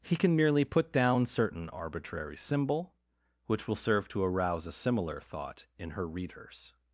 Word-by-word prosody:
He 175 - 0
can 170 -1 +4
merely 150 -2 +5
put 160 +4 +1
down 125 -3 +5
certain 105 -9 -1
arbitrary 75 -2 -8
symbol, 145 +4 -1 0.5
which 110 0 -2
will 110 - 0
serve 105 -2 +1
to 100 - -2
arouse 90 -2 0
a 85 - -8
similar 110 -11 0
thought - - -10
in - - -9
her 90 -2 -4
readers. 90 +1 -11
110 Hz, 165 wpm, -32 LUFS, 90-145 Hz, 0.5 s, merely